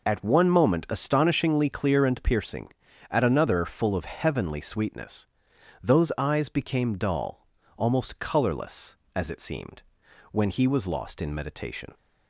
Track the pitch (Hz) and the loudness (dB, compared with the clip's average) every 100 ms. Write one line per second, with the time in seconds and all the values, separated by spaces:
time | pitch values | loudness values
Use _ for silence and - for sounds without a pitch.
0 | - 104 104 151 180 175 139 85 - 107 | -2 -2 2 4 6 6 4 2 -2 -6
1 | - 135 160 160 165 151 147 - 139 139 | 0 2 4 2 2 2 0 0 2 4
2 | 135 123 - 113 - 62 50 _ _ _ | 2 2 0 0 -2 -10 -12 _ _ _
3 | - 117 120 135 151 90 85 - 110 95 | -4 2 4 4 4 2 0 -2 0 0
4 | - - 160 135 85 73 - 107 110 60 | -4 -4 -2 0 -4 -4 -6 -4 -4 -6
5 | - - - _ _ _ - - 92 147 | -12 -14 -16 _ _ _ -20 -10 2 4
6 | 160 - 139 151 147 143 - 127 120 98 | 4 0 0 0 0 -4 -2 -2 -2 -2
7 | 104 80 50 - _ _ _ - 113 127 | -2 -2 -4 -10 _ _ _ -2 0 0
8 | - - - 151 113 67 - - - _ | -2 -10 -2 0 0 -2 -6 -8 -8 _
9 | _ - 78 78 - 62 50 - _ _ | _ -6 -6 -6 -6 -8 -10 -16 _ _
10 | _ - - 104 104 110 127 139 92 73 | _ -20 -4 0 0 2 2 2 0 -4
11 | 52 - 76 73 73 - 57 - - - | -6 -6 -6 -6 -8 -8 -10 -10 -14 -20
12 | _ _ | _ _